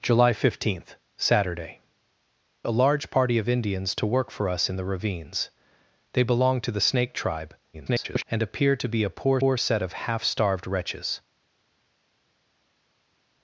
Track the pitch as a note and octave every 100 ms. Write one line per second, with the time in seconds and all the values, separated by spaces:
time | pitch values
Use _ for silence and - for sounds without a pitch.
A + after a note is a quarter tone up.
0 | - A#2 B2 A#2 B2+ - A2+ F2+ - -
1 | _ - - A2 F#2 E2+ E2 - _ _
2 | _ _ _ _ _ _ B2 A2+ C3+ D3
3 | - C3 B2+ A#2 G#2+ B2 G#2+ F#2+ F#2+ -
4 | G#2 B2+ B2+ - G2 F2+ - F#2 F#2 F#2
5 | G#2 F2 D2+ - - _ _ _ _ _
6 | _ - A#2+ A#2+ B2+ C3 A#2 G#2 - B2+
7 | B2 - F#2+ D#2+ D#2+ - _ D#2+ C#2 B2
8 | - - - A2 G#2+ - C#3 C3+ A#2+ A2+
9 | G2+ - C3+ C3+ C3+ B2+ - A2 F#2 -
10 | - A2+ - - G#2 F#2 F#2 F#2+ - E2
11 | - - _ _ _ _ _ _ _ _
12 | _ _ _ _ _ _ _ _ _ _
13 | _ _ _ _